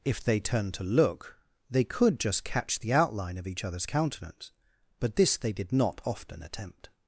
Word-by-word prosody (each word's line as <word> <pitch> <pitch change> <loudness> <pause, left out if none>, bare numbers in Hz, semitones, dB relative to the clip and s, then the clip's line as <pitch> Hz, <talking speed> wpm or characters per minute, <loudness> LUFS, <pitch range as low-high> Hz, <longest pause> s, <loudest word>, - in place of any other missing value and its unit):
If 135 -6 -2
they 110 -3 +2
turned 100 0 -2
to - - -8
look 90 - +1 0.3
they 130 0 +3
could 235 - +2
just 105 -4 0
catch - - -2
the 115 - -5
outline 105 - +2
of 90 +1 -10
each 95 -1 -6
other's 90 -2 -4
countenance, 145 - -4 0.5
but 120 -3 -3
this 195 -3 +6
they 115 -3 -3
did 100 -1 -8
not 130 -7 +1
often - - -7
attempt. - - -13
110 Hz, 185 wpm, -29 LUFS, 95-130 Hz, 0.5 s, this